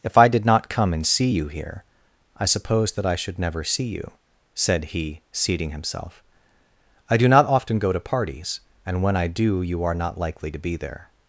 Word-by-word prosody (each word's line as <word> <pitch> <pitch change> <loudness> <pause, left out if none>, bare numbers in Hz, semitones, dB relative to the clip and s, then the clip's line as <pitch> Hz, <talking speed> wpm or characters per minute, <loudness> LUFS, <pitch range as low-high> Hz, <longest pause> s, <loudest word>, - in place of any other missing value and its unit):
"If - - -3
I 115 0 +11
did 120 -2 0
not 110 -1 +4
come 105 -7 0
and 80 -1 -4
see 125 +11 +5
you 80 -11 -1
here, 75 - -11 0.5
I - - -3
suppose 110 -1 +2
that 100 - -6
I 90 -2 0
should 90 +1 -6
never 85 -3 -4
see 130 - +1
you," 105 -5 -9 0.4
said 85 -4 +1
he, 80 0 -7
seating 85 -3 0
himself. 75 +1 -8 0.9
"I 115 - +4
do 125 +2 +5
not 140 +3 +8
often 130 -5 +1
go 100 -3 0
to 90 - -3
parties, - - -4 0.3
and 90 -1 -3
when 100 0 +1
I 90 -1 0
do 95 +2 -1
you 85 -1 -4
are 85 -1 -1
not 85 +1 -5
likely 85 -2 -6
to 80 - -10
be 85 +3 -5
there." - - -12
90 Hz, 205 wpm, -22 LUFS, 85-110 Hz, 0.9 s, I